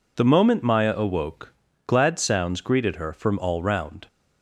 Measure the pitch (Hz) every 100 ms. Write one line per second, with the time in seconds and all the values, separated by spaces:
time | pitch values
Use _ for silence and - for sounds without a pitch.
0 | _ - 120 160 226 220 123 110 110 107
1 | 104 90 76 - - _ _ _ - 123
2 | 147 170 - 101 87 90 - 127 110 85
3 | 80 78 110 101 90 85 92 101 78 82
4 | - _ _ _